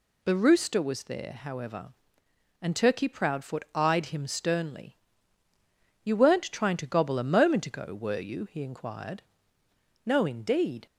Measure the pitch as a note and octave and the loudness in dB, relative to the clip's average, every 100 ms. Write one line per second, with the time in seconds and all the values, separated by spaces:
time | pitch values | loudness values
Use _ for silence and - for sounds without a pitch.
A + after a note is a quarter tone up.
0 | _ _ - F#3 A#3 E4+ - G#3 C#3 C3 | _ _ -2 4 6 6 4 -2 -2 -4
1 | - B2+ - B2 C#3+ B2+ A#2+ G#2+ - _ | -6 -8 -8 -12 -10 -8 -8 -10 -12 _
2 | _ _ _ _ _ _ F3 E3 A#3+ B3+ | _ _ _ _ _ _ -4 4 4 4
3 | C#4 - E3 C#3 - D3+ - D#3 D#3 E3 | -4 -2 -2 -2 -6 -8 -6 2 2 2
4 | D#3 D#3 C#3 - E3+ E3+ D#3+ - - _ | -2 -8 -6 -4 -2 -2 -2 -10 -18 _
5 | _ _ _ _ _ _ _ _ _ _ | _ _ _ _ _ _ _ _ _ _
6 | G#3 G#3+ C4+ F4+ - - G#3 F3 C#3+ E3+ | -4 6 6 6 0 -2 -2 -2 0 0
7 | D3+ C3 B2+ F#3 E4+ B3+ - - - G2+ | 2 0 2 4 4 2 -2 -10 -10 -6
8 | G#2+ G2+ G2 C#3+ G3+ D#3 C3+ B2+ A#2 G#2+ | -4 -4 -4 -8 -8 -8 -10 -8 -10 -10
9 | G#2 G3 _ _ _ _ _ _ _ _ | -10 -12 _ _ _ _ _ _ _ _
10 | A3 C#4 F3 A#2 A2+ D4 C#4 A#2+ - | 0 0 0 -2 0 0 0 -4 -14